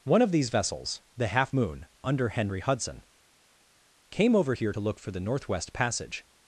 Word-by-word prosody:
One 215 +4 +6
of 245 - +3
these 150 -7 +3
vessels, 65 - -1
the - - 0
Half 130 +3 +2
Moon, 115 - -1 0.2
under 130 -2 +1
Henry 100 -3 -2
Hudson, 135 -1 -2 1.1
came 225 +5 +5
over 180 -11 +4
here 115 -4 -1
to 105 - -5
look 105 0 -2
for 105 - -10
the 95 - -7
northwest 125 +9 -3
passage. - - -2
120 Hz, 175 wpm, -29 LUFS, 105-135 Hz, 1.1 s, One